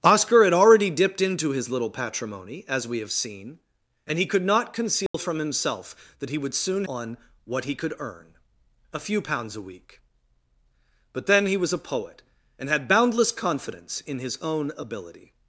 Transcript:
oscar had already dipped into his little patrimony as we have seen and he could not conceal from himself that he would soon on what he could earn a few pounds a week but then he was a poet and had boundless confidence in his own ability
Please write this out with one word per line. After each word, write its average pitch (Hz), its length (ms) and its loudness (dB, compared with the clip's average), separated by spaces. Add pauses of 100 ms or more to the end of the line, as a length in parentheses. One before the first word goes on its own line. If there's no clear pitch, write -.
oscar 214 400 8
had 180 100 6
already 208 360 8
dipped 185 320 0
into 185 300 0
his 127 180 -2
little 120 220 -2
patrimony 110 760 -8
as 131 200 -4
we 120 120 -4
have 107 120 -8
seen 107 480 -8 (480)
and 156 100 -2
he 180 80 2
could 190 180 0
not 214 300 2
conceal 196 460 -4
from 160 180 -4
himself 143 800 -6
that 131 140 -8
he 151 80 -4
would 139 160 -6
soon 190 320 -4
on 120 300 -8 (280)
what 127 200 -4
he 143 100 -4
could 156 240 -6
earn 85 300 -12 (640)
a 156 80 -6
few 208 200 -2
pounds 117 360 -6
a 107 40 -8
week 92 400 -18 (1120)
but 117 140 -6
then 202 200 4
he 196 100 0
was 180 160 0
a 175 60 -4
poet 101 440 -8 (380)
and 135 80 -6
had 143 180 0
boundless 226 460 4
confidence 117 720 -6
in 135 180 -8
his 127 200 -8
own 156 360 -4
ability 107 580 -12 (140)